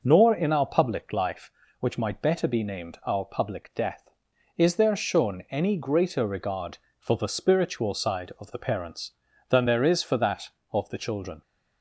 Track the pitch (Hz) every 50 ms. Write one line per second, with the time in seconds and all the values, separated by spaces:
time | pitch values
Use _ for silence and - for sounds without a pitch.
0 | - 120 147 185 226 233 220 175 170 147 156 147 139 - - - 147 120 101 -
1 | - - - 101 92 90 90 - - - _ _ _ _ _ _ - 123 - -
2 | 113 107 98 - - 147 170 - - 143 117 113 107 104 98 90 85 85 82 -
3 | - 117 104 98 95 - - - 113 101 98 - _ - _ - 113 95 - -
4 | _ _ _ _ _ _ _ _ _ _ _ - 170 175 175 - 214 220 208 202
5 | - - - 170 127 104 95 92 - _ - 139 170 202 208 170 - 135 143 170
6 | 185 175 - 147 117 101 98 92 - 101 95 95 87 85 - - _ _ _ _
7 | _ - 117 104 110 101 - - _ - 185 190 180 175 - - 120 104 98 -
8 | - 110 98 90 90 - - _ 104 - - - - - 113 95 87 82 80 -
9 | - - _ _ _ _ _ _ _ _ - 127 123 120 117 117 127 160 175 165
10 | - - 135 117 113 104 98 - - - _ _ _ _ - 107 95 _ - 104
11 | - - 107 101 92 92 80 80 _ _ _ _ _ _ _ _